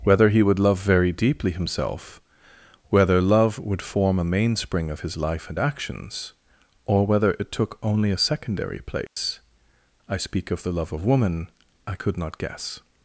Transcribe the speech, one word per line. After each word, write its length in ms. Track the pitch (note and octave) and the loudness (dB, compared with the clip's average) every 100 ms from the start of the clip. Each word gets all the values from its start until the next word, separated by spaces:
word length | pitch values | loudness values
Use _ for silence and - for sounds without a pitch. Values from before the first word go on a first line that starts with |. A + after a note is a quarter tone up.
Whether 260 | G#2 G2 G#2+ | 4 4 6
he 120 | A2 | 6
would 160 | G2 G2 | 4 4
love 220 | G2+ F#2+ | 4 2
very 320 | G2 F#2 F2+ | 4 4 4
deeply 400 | F2 A#2 D3+ G2 | 2 0 0 -2
himself, 680 | E2+ E2+ - B1 F2 - - _ _ _ - - _ _ | -2 -4 -2 -4 -6 -12 -20 _ _ _ -20 -20 _ _
whether 320 | G2 F#2+ F#2 | 4 6 4
love 380 | F#2 G#2+ A2 G2+ | 4 4 4 0
would 240 | - G2 | -6 -6
form 340 | - G2+ F#2+ F#2+ | -2 0 2 2
a 80 | |
mainspring 640 | E2+ F#2 A2+ A2+ - F2+ D#2+ | 0 0 0 -2 -2 -4 -2
of 120 | D2+ | -6
his 180 | D#2+ D#2+ | -8 -4
life 320 | D#2 E2 - | -4 -4 -6
and 100 | E2 | -4
actions, 760 | C#3 C#3+ - A1 - - - _ _ _ _ _ | -4 -4 -10 -10 -12 -14 -14 _ _ _ _ _
or 200 | - G2+ | 0 2
whether 280 | G2+ G#2 G#2 | 4 4 2
it 180 | - G#2 | 0 -6
took 280 | - A2 - | -2 -4 -2
only 300 | A2 G#2+ G#2 | -2 0 0
a 40 | F#2 | 0
secondary 640 | - D3+ - F#2+ - - | -2 -2 -4 -6 -6 -8
place 600 | - - - - - - _ _ _ _ _ _ - | -8 -6 -6 -8 -10 -10 _ _ _ _ _ _ -8
I 80 | G2 | -6
speak 340 | - F#2+ - | -4 -6 -4
of 120 | F2 | -4
the 100 | F2+ | -2
love 200 | F2 D#2+ | -4 -4
of 120 | D#2+ | -4
woman 460 | F#2+ C3+ G#2 E2 E2 _ _ _ - | 0 2 2 -2 -8 _ _ _ -10
I 100 | |
could 240 | F#2 G#2 F2+ | -4 -4 -4
not 200 | D#2+ - | -8 -8
guess. 420 | - - - - _ _ | -10 -10 -14 -14 _ _